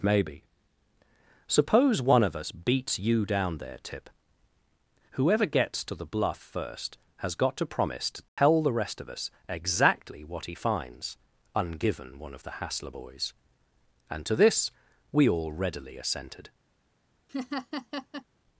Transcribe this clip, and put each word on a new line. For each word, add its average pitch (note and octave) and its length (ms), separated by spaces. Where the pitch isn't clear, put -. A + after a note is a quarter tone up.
"Maybe." G2+ 420
"Suppose A3+ 520
one B2 220
of F#2 140
us D#2 160
beats B2 460
you A2 260
down F#2+ 320
there, C2 260
Tip?" - 260
"Whoever D#3+ 340
gets C3 380
to G2 100
the E2+ 100
Bluff F#2 340
first - 580
has F#2 180
got C3 220
to - 100
promise C#2+ 440
to - 120
tell D#3 400
the C#3 100
rest A2 280
of B1+ 80
us - 220
exactly F2 760
what D#2+ 220
he E2+ 100
finds," C#2+ 600
ungiven E2 600
one C#2+ 180
of C2 80
the - 200
Hassler D2 280
boys, C2 440
and - 160
to A2 100
this G#3 360
we C#3+ 160
all D#2+ 240
readily D2+ 440
assented. - 520